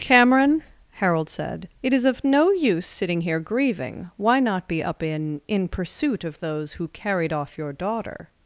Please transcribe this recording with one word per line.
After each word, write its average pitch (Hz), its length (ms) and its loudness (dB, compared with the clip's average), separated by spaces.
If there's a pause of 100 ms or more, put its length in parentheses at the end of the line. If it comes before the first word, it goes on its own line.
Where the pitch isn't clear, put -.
"Cameron," 262 600 6 (300)
Harold 165 360 0
said, 160 400 -8 (140)
"it 262 100 2
is 254 120 2
of 254 180 2
no 285 260 4
use 262 380 2
sitting 175 340 -2
here 165 180 0
grieving. 180 760 -4
Why 233 220 2
not 208 280 0
be 165 160 -2
up - 200 -4
in 156 440 -4
in 190 200 -2
pursuit 196 560 -4
of 160 160 -8
those 151 340 -6
who 165 140 -6
carried 175 440 -4
off 147 240 -6
your 151 160 -8
daughter?" 180 560 -8 (180)